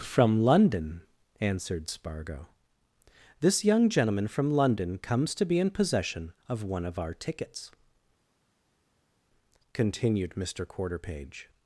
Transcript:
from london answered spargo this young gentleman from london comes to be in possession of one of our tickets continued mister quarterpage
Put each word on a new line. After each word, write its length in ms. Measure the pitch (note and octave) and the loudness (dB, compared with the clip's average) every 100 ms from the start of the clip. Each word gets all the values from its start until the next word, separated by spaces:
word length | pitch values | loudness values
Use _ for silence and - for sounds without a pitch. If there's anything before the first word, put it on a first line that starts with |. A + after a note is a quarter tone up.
from 400 | - - A#2 A2 | 0 4 4 6
london 640 | A#2 E3+ G#3 F#2 D#2 E2+ - _ _ _ | 6 6 6 2 -6 -10 -16 _ _ _
answered 520 | G#2 F#2+ - F2 D#2+ | -2 -2 -4 -6 -6
spargo 580 | - E2 D#2 D#2 C#2+ D#2 _ _ _ _ _ _ _ - _ | -12 -10 -10 -10 -12 -14 _ _ _ _ _ _ _ -20 _
this 240 | F3 - | 0 2
young 240 | G#3 A3 A#3 | 2 4 4
gentleman 400 | E3+ A2 G2+ G#2+ | 4 2 2 -2
from 240 | - C#3+ | -2 0
london 440 | D3 C3+ G2+ F2 F#2+ | 4 4 2 -2 -6
comes 380 | - A#2+ D#3 | -2 -2 -2
to 100 | - | -2
be 140 | E3+ F3 | 0 0
in 120 | F#3+ | 0
possession 640 | F#3+ F#3 A2 - F2 D#2+ _ - | 0 0 0 -2 -8 -12 _ -8
of 160 | A#2+ | -8
one 220 | G2+ F#2 F2 | -4 -4 -4
of 140 | E2+ | -4
our 140 | E2 | -6
tickets 580 | E2 - - - - - _ _ _ _ _ _ _ _ _ _ _ _ _ _ _ _ _ _ _ _ | -6 -8 -8 -10 -12 -16 _ _ _ _ _ _ _ _ _ _ _ _ _ _ _ _ _ _ _ _
continued 640 | - G#2+ - A#2 G#2+ F2+ - | -2 0 2 0 0 -2 -6
mister 280 | F2+ - F2+ | -8 -8 -10
quarterpage 840 | - F#2 F2 - D2+ C#2 - - _ | -6 -6 -6 -8 -12 -12 -16 -20 _